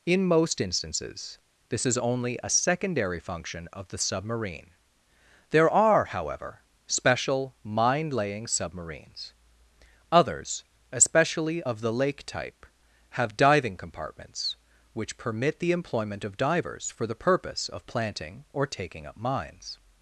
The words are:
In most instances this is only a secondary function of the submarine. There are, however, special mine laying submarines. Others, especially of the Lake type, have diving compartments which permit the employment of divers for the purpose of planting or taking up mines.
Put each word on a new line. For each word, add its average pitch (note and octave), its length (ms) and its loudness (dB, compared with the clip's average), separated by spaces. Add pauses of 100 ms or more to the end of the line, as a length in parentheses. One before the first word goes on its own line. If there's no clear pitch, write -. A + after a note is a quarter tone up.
In F#3 180 4
most E3 340 4
instances - 760 -4 (320)
this A#2 160 -2
is B2 100 2
only A#2+ 460 -2
a G#2 80 -8
secondary D3+ 680 0
function E2+ 520 -10
of F#2+ 180 -14
the G2+ 100 -10
submarine. G2 720 -6 (800)
There D#3 180 6
are, G3 360 6
however, D2 580 -8 (240)
special C3 680 0 (100)
mine B2 460 2
laying G#2+ 380 -4
submarines. - 840 -8 (760)
Others, G#2+ 520 2 (280)
especially D#3+ 720 4
of A#2 180 -4
the A2+ 120 0
Lake C#3 340 -2
type, - 380 -10 (540)
have A#2 180 -2
diving C#3 400 6
compartments - 800 -10 (360)
which - 260 -6
permit A#2+ 400 -2
the F3 140 2
employment A2 520 -2
of G2+ 140 -8
divers - 540 -2
for A2+ 160 -4
the A2+ 100 -6
purpose - 500 0
of - 200 -12
planting G#2+ 640 -6
or C#3 160 0
taking E2+ 360 -10
up C#2 120 -14
mines. G#2+ 640 -6 (220)